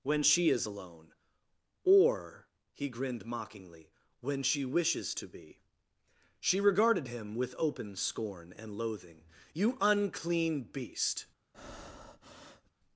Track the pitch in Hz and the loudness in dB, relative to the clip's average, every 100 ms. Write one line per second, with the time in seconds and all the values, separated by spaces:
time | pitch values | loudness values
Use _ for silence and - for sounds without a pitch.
0 | 131 151 143 175 170 123 107 101 92 82 | 0 2 2 4 4 2 0 -6 -10 -14
1 | 80 _ _ _ _ _ _ _ 180 196 | -20 _ _ _ _ _ _ _ 6 8
2 | 156 101 85 - - _ _ - 143 117 | 8 4 -6 -14 -20 _ _ -6 -4 -2
3 | 131 120 107 120 107 104 92 82 80 _ | -2 -2 -4 -6 -6 -10 -14 -16 -20 _
4 | _ _ 127 139 131 143 131 156 160 127 | _ _ -4 -2 0 0 0 2 2 -2
5 | 101 - 95 95 78 - _ _ _ _ | -4 -8 -10 -12 -16 -20 _ _ _ _
6 | _ _ _ _ - 190 202 180 226 196 | _ _ _ _ -2 4 4 6 4 4
7 | 127 120 104 110 123 - 160 139 104 98 | 0 -6 -4 -2 -2 0 -2 -2 -8 -6
8 | - - 110 90 85 - 110 101 113 107 | -6 -4 -4 -6 -12 -12 -8 -4 -4 -4
9 | 87 82 - - - 160 214 247 208 208 | -10 -20 -20 -20 -12 0 0 4 4 4
10 | 202 - 170 170 165 151 117 139 107 - | 2 -2 0 2 2 0 -4 -8 -8 -4
11 | - - - _ _ - - - - - | -4 -4 -10 _ _ -18 -16 -14 -16 -18
12 | - - - - - - _ _ _ | -20 -20 -20 -20 -20 -20 _ _ _